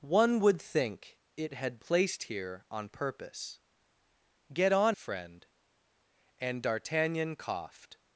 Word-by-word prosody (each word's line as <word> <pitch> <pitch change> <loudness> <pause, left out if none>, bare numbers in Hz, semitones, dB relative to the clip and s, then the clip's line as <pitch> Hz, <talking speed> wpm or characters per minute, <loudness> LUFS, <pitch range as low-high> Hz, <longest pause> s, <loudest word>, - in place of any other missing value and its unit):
one 225 +10 +5
would 205 -4 +6
think - - -2 0.2
it 155 -2 -4
had 130 -3 -5
placed 175 - +2
here 95 -3 -7
on 105 -1 -6
purpose." 135 +5 -7 0.9
"Get 185 +6 +4
on 205 +3 +6
friend." 90 - -8 0.9
And 125 -1 -3
D'Artagnan 160 +7 0
coughed. - - -8
155 Hz, 110 wpm, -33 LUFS, 110-185 Hz, 0.9 s, would